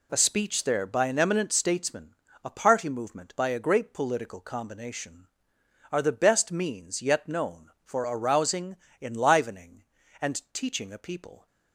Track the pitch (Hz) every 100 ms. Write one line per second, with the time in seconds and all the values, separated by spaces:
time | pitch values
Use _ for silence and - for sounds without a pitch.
0 | _ 139 - 208 208 - - 110 95 127
1 | 131 135 175 208 202 - 180 175 - 98
2 | 78 _ _ - 131 - 208 226 156 123
3 | 113 95 90 - 131 120 123 208 226 -
4 | 131 120 110 95 - 120 113 107 120 120
5 | 98 85 92 _ _ _ _ _ - 147
6 | 147 123 185 226 - 170 180 104 85 -
7 | 127 151 - 165 120 82 78 _ _ 131
8 | 120 117 120 147 156 180 180 185 _ _
9 | 123 113 127 160 117 95 85 - _ _
10 | _ - 147 135 _ - 262 - 98 104
11 | - 175 - - _ _ _